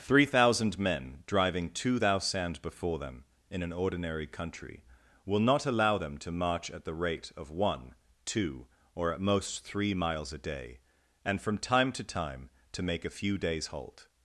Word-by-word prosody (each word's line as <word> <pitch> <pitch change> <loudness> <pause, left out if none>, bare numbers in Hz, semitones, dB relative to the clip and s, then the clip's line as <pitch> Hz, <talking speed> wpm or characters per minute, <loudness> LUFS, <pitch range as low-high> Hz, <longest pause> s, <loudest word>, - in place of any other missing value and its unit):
Three 140 +2 +8
thousand 120 -7 +5
men 70 -9 -1
driving 95 -3 +2
two 125 +5 +1
thou 100 -4 +4
sand 90 -4 -1
before 85 -2 -4
them 65 -2 -11 0.3
in 90 - -4
an 85 0 -5
ordinary 85 -4 -2
country, - - -10 0.4
will 105 +2 +2
not 140 +5 +5
allow 110 -5 +4
them 75 -5 -7
to 85 - -8
march 85 0 -1
at - - -13
the - - -5
rate 85 0 -3
of - - -12
one, 75 -7 -1 0.3
two, 65 -1 -2 0.3
or 85 0 0
at 80 - -6
most 100 0 +1
three 100 -1 0
miles 80 -5 -1
a - - -9
day, - - -9 0.4
and 100 -1 0
from 105 -1 -1
time 130 +5 +4
to - - -5
time 65 -1 -6 0.2
to 95 - -4
make 85 -2 -2
a - - -7
few 100 -1 -1
days' 80 -2 -1
halt. - - -12
90 Hz, 180 wpm, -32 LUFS, 80-100 Hz, 0.4 s, Three